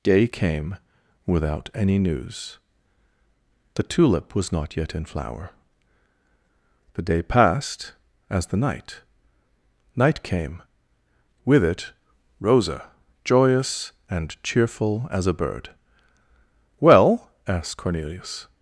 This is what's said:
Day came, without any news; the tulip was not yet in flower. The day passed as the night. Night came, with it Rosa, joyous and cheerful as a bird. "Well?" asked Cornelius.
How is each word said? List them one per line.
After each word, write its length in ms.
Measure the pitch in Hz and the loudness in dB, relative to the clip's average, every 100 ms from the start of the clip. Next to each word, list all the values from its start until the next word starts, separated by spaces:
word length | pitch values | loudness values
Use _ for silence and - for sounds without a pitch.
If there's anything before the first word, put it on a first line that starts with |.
Day 240 | - 95 117 | 6 4 4
came, 500 | - 92 76 76 95 _ _ _ _ - | 0 -2 -2 -6 -10 _ _ _ _ -2
without 420 | 87 76 78 - | 0 0 -4 -8
any 240 | - 98 98 | -2 0 2
news; 580 | 92 71 64 - - - _ _ _ _ _ _ _ _ _ _ _ | 0 -2 -6 -14 -16 -18 _ _ _ _ _ _ _ _ _ _ _
the 80 | - | -8
tulip 520 | - - 160 82 - | -4 2 4 2 -2
was 160 | 101 90 | -6 -4
not 260 | 82 76 - | -4 -4 -6
yet 180 | 80 | -6
in 100 | 82 | -8
flower. 460 | 78 78 58 57 - _ _ _ _ _ _ _ _ _ _ _ _ _ _ | -8 -10 -10 -12 -14 _ _ _ _ _ _ _ _ _ _ _ _ _ _
The 80 | - | -10
day 200 | 87 85 | -2 -2
passed 720 | - 120 104 98 - - - _ _ _ _ | 0 4 4 2 -6 -14 -16 _ _ _ _
as 160 | 95 - | -4 -2
the 100 | 95 | -2
night. 460 | 135 65 - - _ _ _ _ _ _ _ _ _ - | -4 -6 -14 -20 _ _ _ _ _ _ _ _ _ 0
Night 260 | 135 - | 0 0
came, 400 | - 90 73 87 - _ _ _ _ _ _ _ | -4 -6 -6 -12 -18 _ _ _ _ _ _ _
with 200 | - 139 | 4 4
it 280 | 85 90 - _ _ _ _ _ | 4 0 -10 _ _ _ _ _
Rosa, 500 | 104 127 85 67 - _ _ _ | 2 4 2 -8 -14 _ _ _
joyous 680 | - 127 131 127 135 - - _ _ | 0 4 4 2 -2 -8 -12 _ _
and 260 | 87 80 - | -6 -6 -10
cheerful 640 | - 123 117 - 107 107 123 | -2 0 0 0 -4 -2 -4
as 160 | 92 92 | -2 -2
a 80 | |
bird. 360 | 80 69 50 - _ _ _ _ _ _ _ _ _ _ _ | -2 -4 -6 -14 _ _ _ _ _ _ _ _ _ _ _
"Well?" 520 | 156 107 123 233 - _ - | 8 8 8 2 -6 _ -6
asked 300 | 90 - - | -4 -6 -8
Cornelius. 680 | 92 85 76 87 - - - _ | -4 -4 -6 -12 -14 -16 -18 _